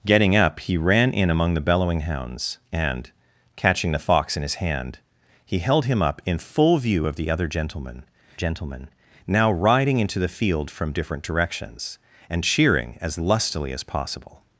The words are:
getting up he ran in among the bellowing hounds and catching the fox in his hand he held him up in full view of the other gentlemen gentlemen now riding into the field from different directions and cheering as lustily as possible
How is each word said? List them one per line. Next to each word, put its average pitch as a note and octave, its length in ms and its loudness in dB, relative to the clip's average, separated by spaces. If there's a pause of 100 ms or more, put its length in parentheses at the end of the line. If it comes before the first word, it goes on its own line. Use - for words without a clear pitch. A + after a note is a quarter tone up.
getting G2+ 300 6
up F#2+ 240 4
he F2+ 180 -2
ran G#2 360 4
in F#2+ 160 2
among E2 240 2
the D#2+ 80 0
bellowing F2 400 2
hounds C2 560 -8 (140)
and C#2 380 -4 (460)
catching F2+ 360 2
the D2+ 80 0
fox - 360 0
in D2+ 80 -4
his C#2+ 120 -6
hand C2+ 440 -4 (460)
he F#2 140 -2
held C3 260 2
him A#2+ 160 0
up D2 240 0
in E2+ 120 0
full D#3+ 400 2
view G#2 300 2
of D2+ 100 -2
the D#2+ 140 -4
other E2 180 -2
gentlemen D2 560 -6 (320)
gentlemen C#2+ 520 -6 (380)
now A2 240 2
riding B2 480 2
into G#2 200 -2
the F2+ 80 0
field E2 440 -2
from D#2 220 -6
different D2+ 300 -6
directions - 760 -4 (300)
and E2+ 140 -2
cheering D2+ 580 2
as E2+ 180 -6
lustily E2+ 540 -2
as C2 100 -10
possible - 580 -10 (200)